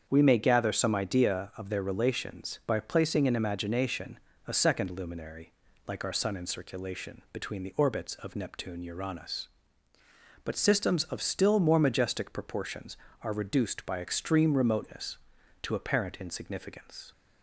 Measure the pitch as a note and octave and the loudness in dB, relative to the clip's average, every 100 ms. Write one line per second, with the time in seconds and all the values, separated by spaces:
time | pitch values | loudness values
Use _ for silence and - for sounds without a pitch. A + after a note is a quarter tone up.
0 | _ C#3 C#3+ A#2+ B2+ A#2+ A2+ G#2 A#2 G#2 | _ 6 8 6 6 4 4 2 2 2
1 | G2 B2+ A2+ F#2 G2 - G2+ G2+ F#2+ F#2+ | 2 4 4 2 -4 -12 -4 -4 -2 0
2 | B2 A#2+ - E2 - - - A2 - E3 | 0 0 -8 -12 -12 -10 -2 -4 0 0
3 | D#3+ D#3 C3+ A#2+ G#2+ G#2 G#2 A#2+ B2+ - | 2 2 2 2 0 -2 -2 0 -2 -4
4 | G2 G#2 _ _ - - E3 - G2 F2+ | -8 -14 _ _ -6 0 2 2 -4 -4
5 | F2 E2+ D#2 D#2+ E2 _ _ _ - G2 | -8 -8 -10 -14 -18 _ _ _ -10 -6
6 | F#2+ - A2 G2 F2+ - - F#2 F#2+ F#2 | -4 -4 -4 -4 -6 -8 -8 -8 -8 -8
7 | - F#2 _ A2 - G2+ F#2+ - C#3+ G2 | -10 -16 _ -10 -6 -6 -4 0 2 0
8 | - - G2 G#2 F#2+ - - F2 F2 F2 | -8 -10 -8 -6 -6 -8 -10 -8 -8 -6
9 | F#2+ F2 D#2+ - - _ _ _ _ _ | -6 -6 -8 -10 -10 _ _ _ _ _
10 | _ _ - - - - - G3+ G3+ F3 | _ _ -20 -10 -8 0 2 2 2 0
11 | - A#2+ - - G3 G#3+ D#3+ D#3+ C#3+ B2+ | -2 -4 -6 2 4 6 6 6 6 4
12 | A#2+ - G#2 - - G#2 G2 - - - | 0 0 -4 -6 -4 -4 -4 -8 -12 -16
13 | - - A2+ G#2 G2+ C#3+ A2 - - F#2 | -20 -10 -4 -4 0 2 2 -2 -6 -6
14 | F2+ - - D#3 D#3+ C#3 A#2+ A2 - - | -4 -6 2 4 6 4 4 2 -2 -12
15 | - - - _ _ _ - A2 - C3 | -12 -12 -20 _ _ _ -4 -4 0 0
16 | F#2+ - F2+ - E2 F#2+ - - - - | 0 -6 -10 -10 -8 -8 -8 -16 -18 -20
17 | - _ _ _ | -20 _ _ _